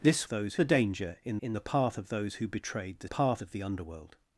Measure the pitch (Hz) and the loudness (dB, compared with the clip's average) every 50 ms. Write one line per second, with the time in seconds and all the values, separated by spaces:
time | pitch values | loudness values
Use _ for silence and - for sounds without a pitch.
0 | - 151 151 - - - 113 107 104 101 - - 165 135 160 135 113 101 95 95 | 8 6 6 6 0 -2 -2 -2 -2 -2 0 0 4 4 6 6 6 4 2 -2
1 | 98 85 85 - _ 117 107 104 - 117 110 104 - - - 143 131 117 - - | -4 -6 -6 -8 _ -4 -4 -4 -2 -2 -4 -4 -4 0 2 2 2 2 0 -4
2 | 101 - 123 107 104 101 - - 113 101 - 104 - - - 110 92 95 95 - | -6 -4 -4 -2 -2 -4 -4 -4 -4 -4 -4 -6 -6 -4 -6 -6 -6 -8 -10 -12
3 | - - - - 143 131 120 - 104 90 - 101 98 98 98 90 85 82 82 80 | -12 -8 -2 0 2 2 2 -2 -6 -10 -8 -6 -4 -4 -4 -6 -6 -10 -12 -14
4 | 76 73 - _ _ _ _ | -16 -18 -20 _ _ _ _